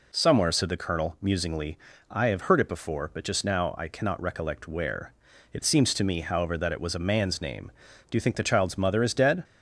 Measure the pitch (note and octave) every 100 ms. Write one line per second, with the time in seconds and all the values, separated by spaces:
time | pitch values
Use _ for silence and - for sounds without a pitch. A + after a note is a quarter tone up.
0 | _ - E3 C3 F2 - F2 E2+ - E2
1 | D#2+ - G2 G2 E2+ D#2+ D2+ D#2+ - -
2 | _ G2 A#2+ F#2 - F3 - F2+ - D2
3 | D2+ E2 F2+ F#2+ G2+ F#2+ F2 - D#2+ -
4 | G#2 F2 F2 - D#2 D2 - D#2+ D2+ G1+
5 | - _ _ - _ - - D#3 B2 -
6 | G2 E2+ D2+ F2 E2+ E2+ E2+ D#2+ E2+ F2
7 | F2+ G#2+ G2 - D2+ G#1+ G1+ - - -
8 | _ A2+ B2 A2 G#2 A2+ F#2+ - F#2+ G#2+
9 | A#2+ - C3+ F3 - _